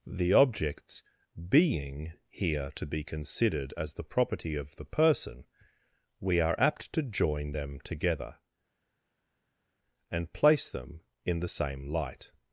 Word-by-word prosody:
The 90 +1 0
objects 105 - +3 0.5
being 80 - +2
here 75 -6 -2
to - - -6
be 75 +1 -4
considered 75 0 0
as - - -5
the - - -8
property 80 -2 -1
of 75 0 -7
the - - -10
person, 160 0 +2 0.8
we 90 -2 +2
are 80 0 +2
apt 150 - +1
to 160 - +1
join 75 - -1
them 70 -2 -6
together, - - -3 1.7
and 85 0 -4
place 150 -1 +5
them 80 -1 -10 0.2
in 85 -2 -1
the 90 - 0
same 70 -4 +2
light. 75 -4 -5
80 Hz, 130 wpm, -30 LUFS, 75-95 Hz, 1.7 s, place